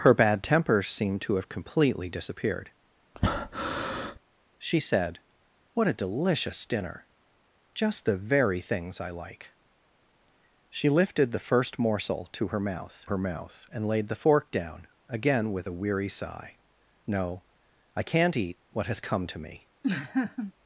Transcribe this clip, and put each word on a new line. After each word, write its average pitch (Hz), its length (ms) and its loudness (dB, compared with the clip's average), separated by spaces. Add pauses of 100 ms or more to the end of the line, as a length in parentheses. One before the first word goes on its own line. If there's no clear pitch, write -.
Her 127 140 10
bad 107 260 4
temper 147 400 4
seemed 98 400 0
to 107 140 0
have 95 120 -2
completely 113 600 0
disappeared. 90 640 -6 (1900)
She - 220 0
said, 87 400 0 (540)
"What 226 120 2
a 139 140 0
delicious 117 680 0
dinner! 95 440 -6 (640)
Just 214 320 4
the 104 100 4
very 104 460 2
things 92 400 -6
I 90 80 -8
like." 87 420 -14 (1200)
She - 180 0
lifted 147 440 2
the 101 140 -6
first 127 320 2
morsel 104 540 0
to 104 160 -2
her 104 120 -2
mouth 98 460 -6
her 101 120 -2
mouth 85 540 -6
and 107 160 -4
laid 110 220 0
the 110 120 -4
fork 147 300 4
down 82 360 -6 (200)
again 117 460 0
with 92 160 -4
a 87 120 -6
weary 98 300 0
sigh. - 480 -6 (480)
"No: 92 380 -2 (520)
I 107 60 -2
can't 165 340 2
eat; 90 240 -4 (120)
what 98 160 -2
has - 220 -4
come 95 180 0
to - 100 -10
me?" 78 300 -12 (1000)